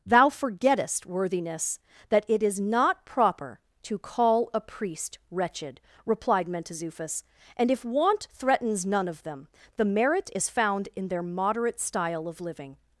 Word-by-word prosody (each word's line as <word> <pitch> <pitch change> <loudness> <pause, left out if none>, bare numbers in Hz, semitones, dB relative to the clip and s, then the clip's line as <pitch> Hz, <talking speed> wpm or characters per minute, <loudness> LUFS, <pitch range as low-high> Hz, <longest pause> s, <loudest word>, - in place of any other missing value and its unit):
"Thou 245 +4 +9
forgettest, 270 -1 +1
worthiness, 180 -3 -2 0.3
that 210 -1 +4
it 220 -1 +2
is 205 -2 +1
not 250 - +2
proper - - +1 0.2
to 210 -3 -5
call 230 +3 +3
a 220 - 0
priest 200 -6 -7
wretched," 170 -6 -5 0.3
replied 225 -4 +1
Mentezufis. 165 -2 -6 0.3
"And 240 0 +2
if 260 -2 0
want 335 - +2
threatens 235 -7 +1
none 195 -1 +1
of 165 -3 -9
them, 150 -2 -11 0.3
the 220 - +3
merit 260 - +2
is 195 - +1
found 205 -4 +1
in 190 - -5
their 180 -2 -3
moderate 205 +6 -1
style 170 -1 -2
of 170 +1 -10
living." 150 -5 -10
200 Hz, 150 wpm, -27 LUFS, 175-235 Hz, 0.3 s, Thou